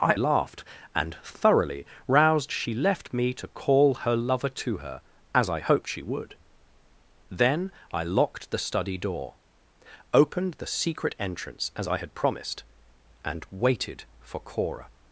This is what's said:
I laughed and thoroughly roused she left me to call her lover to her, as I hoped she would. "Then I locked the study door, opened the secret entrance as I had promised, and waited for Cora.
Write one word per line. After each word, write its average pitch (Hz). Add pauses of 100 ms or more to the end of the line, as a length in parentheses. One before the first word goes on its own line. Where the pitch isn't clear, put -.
I 185
laughed 143 (320)
and 80
thoroughly 82 (220)
roused 151
she -
left 175
me 123
to -
call 139
her 120
lover 123
to 110
her, 67 (340)
as 110
I 80
hoped -
she -
would. - (920)
"Then 143 (180)
I 85
locked 104
the -
study 95
door, 82 (800)
opened 156
the -
secret -
entrance 87
as 98
I 87
had 82
promised, - (640)
and 78
waited 117 (160)
for -
Cora. 80 (220)